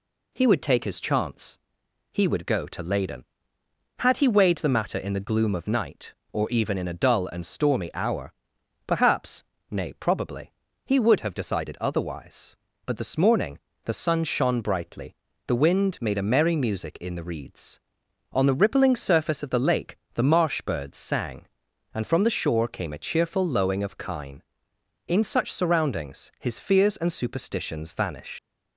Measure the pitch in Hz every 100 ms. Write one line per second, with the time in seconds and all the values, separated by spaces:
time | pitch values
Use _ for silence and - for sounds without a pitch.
0 | _ _ _ - 254 170 - 127 104 -
1 | - 135 80 - - - _ _ _ _
2 | _ - 190 95 - 104 76 - 85 101
3 | 95 64 - _ _ _ _ _ _ -
4 | 247 254 269 202 185 170 147 120 107 104
5 | 101 98 98 110 110 92 92 113 78 -
6 | - _ _ 107 107 120 107 95 90 87
7 | 131 110 92 87 85 - 147 123 87 -
8 | 110 82 76 _ _ _ _ _ - 160
9 | 240 139 - - _ _ _ 101 82 -
10 | - 170 98 69 - _ _ _ - 269
11 | 220 208 110 90 - 85 76 76 120 151
12 | 85 71 - - - _ _ _ - 117
13 | 151 - 196 220 80 71 _ _ - 110
14 | - 165 165 - 127 123 107 92 85 -
15 | 67 _ _ _ - 120 156 190 196 -
16 | 113 98 101 127 165 165 120 95 78 -
17 | 90 87 82 82 67 - - - _ _
18 | _ _ _ 131 135 135 214 269 262 247
19 | - 165 - - 139 123 139 117 - -
20 | _ - 131 165 160 - - 80 69 -
21 | - 131 82 64 - _ _ _ _ 110
22 | 110 170 214 - 147 113 117 - 82 73
23 | - 160 170 190 185 113 95 95 101 -
24 | - 80 69 69 _ _ _ _ _ _
25 | - 180 220 262 - - 170 170 151 95
26 | 71 - - _ 123 110 - 190 208 196
27 | 175 - 120 131 - 92 - 78 80 -
28 | 98 71 - - _ _ _